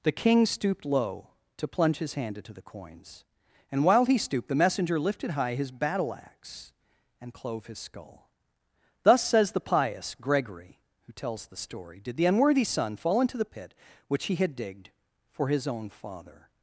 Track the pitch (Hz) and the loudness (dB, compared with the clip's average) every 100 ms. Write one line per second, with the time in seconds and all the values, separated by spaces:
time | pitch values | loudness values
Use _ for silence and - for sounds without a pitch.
0 | 160 - 226 233 220 - 196 190 147 139 | -2 2 4 6 4 2 -2 -2 0 0
1 | 107 92 - _ _ - 143 - 160 151 | 0 -8 -14 _ _ -8 -6 2 2 2
2 | 151 - 113 104 98 95 - 104 85 80 | -4 -6 -6 -8 -12 -16 -14 -14 -14 -18
3 | - - _ _ _ _ _ 135 160 220 | -20 -20 _ _ _ _ _ 2 4 6
4 | 247 262 - 127 - 139 180 - 170 165 | 6 2 2 -4 0 2 4 4 0 0
5 | 165 - 233 143 123 123 135 123 147 190 | 0 -4 -4 -2 -2 -2 -4 -2 -2 0
6 | 143 101 - _ - - - _ _ _ | -2 -4 -14 _ -18 -18 -20 _ _ _
7 | _ _ 123 - 127 113 - 110 - 101 | _ _ -16 -10 -8 -8 -10 -14 -14 -16
8 | - - _ _ _ _ _ _ _ _ | -18 -20 _ _ _ _ _ _ _ _
9 | 196 247 - 226 202 185 - 170 127 95 | 6 6 6 2 4 -2 0 0 0 -4
10 | - - 120 143 117 87 92 - _ _ | -12 -10 0 0 0 -12 -16 -20 _ _
11 | - - 131 110 - - - 110 85 90 | -20 -10 -8 -8 -12 -14 -12 -12 -12 -12
12 | 107 127 170 208 285 277 226 - 113 107 | -10 0 2 4 4 4 2 -2 -4 -4
13 | 170 214 254 240 214 110 90 _ - - | 0 0 0 -2 -6 -6 -16 _ -20 -20
14 | _ 139 - 170 185 127 104 98 92 _ | _ -4 -2 0 0 -2 -10 -10 -20 _
15 | _ _ _ - 135 147 135 117 107 - | _ _ _ -4 -2 0 -2 -6 -8 -12
16 | 107 92 80 71 _ _ | -12 -12 -14 -20 _ _